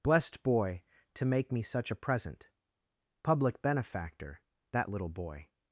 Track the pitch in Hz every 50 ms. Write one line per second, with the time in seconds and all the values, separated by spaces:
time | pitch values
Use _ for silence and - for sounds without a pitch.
0 | - 143 156 165 - - - - _ 131 123 117 101 95 90 90 _ _ _ _
1 | _ _ _ - 131 131 131 131 131 _ 127 117 110 - - 123 117 - 110 -
2 | - - 131 117 - 82 - _ - _ _ _ _ _ _ _ _ _ _ _
3 | _ _ _ _ - 156 160 143 135 123 - - - 139 143 139 117 - - 95
4 | 85 82 _ - - 71 69 - _ _ _ _ _ _ - 120 - - 101 101
5 | 92 82 82 92 87 82 76 73 76 _ _ _ _ _